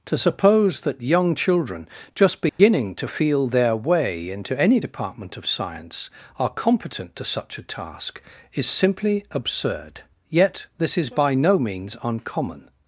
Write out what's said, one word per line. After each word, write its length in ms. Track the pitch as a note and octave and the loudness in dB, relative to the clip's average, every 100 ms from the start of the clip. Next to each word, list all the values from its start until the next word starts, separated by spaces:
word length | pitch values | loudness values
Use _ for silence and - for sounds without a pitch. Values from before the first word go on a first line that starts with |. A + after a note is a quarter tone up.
To 120 | - C#3+ | -4 0
suppose 640 | F3 - G3 A3 G3+ D3 | 0 4 4 6 2 0
that 200 | D3+ - | -6 -4
young 340 | B2 E3+ F3+ | 0 2 2
children, 520 | D#3+ - F3 B2+ E2+ E2 - - | 0 2 2 0 -8 -12 -18 -18
just 260 | - F#3+ - | 2 2 4
beginning 540 | D#3+ - G#3 F3+ G2+ | -4 4 4 6 -2
to 120 | F#2 B2 | -6 -8
feel 400 | - D3+ C#3+ C3 | -2 0 2 2
their 280 | B2 A#2+ | 2 2
way 540 | A2+ B2 F3 A#2 E2+ E2+ | 0 0 0 0 -2 -6
into 300 | G2 G2 C3+ | -8 -6 2
any 200 | F3 B3 | 4 4
department 580 | - - G2+ A2 F#2+ | 0 -6 -8 -8 -12
of 100 | - | -8
science, 640 | - - F#2 E2 E2 - - - - - | -6 -4 -6 -8 -12 -12 -14 -16 -20 -4
are 120 | B2 | -4
competent 680 | - - B3 C#3+ - F2+ - | 0 2 0 -2 -10 -10 -8
to 80 | |
such 340 | - - - - | -6 -6 -8 -16
a 40 | |
task, 580 | - - E2 - - - - - - | -10 -10 -10 -10 -12 -12 -20 -20 -10
is 140 | - B2 | -2 -2
simply 580 | - F#3+ F#3+ G#3 G3+ - | 2 2 2 -2 -2 -2
absurd. 720 | C3+ - - B2+ E2 D2+ - - _ _ | -6 -4 -4 -4 -4 -10 -18 -20 _ _
Yet 380 | D#3+ F#3+ - - _ | 2 2 0 -16 _
this 200 | E3 - | -2 -2
is 120 | C3+ | -2
by 260 | - C#3+ | 2 2
no 240 | C3 D#3+ G3 | 4 4 2
means 380 | A2+ F#2 G2 - | 0 -4 -10 -6
uncommon. 680 | B2 A2+ - - A2+ D2 - _ | -4 -4 -4 -4 -6 -8 -18 _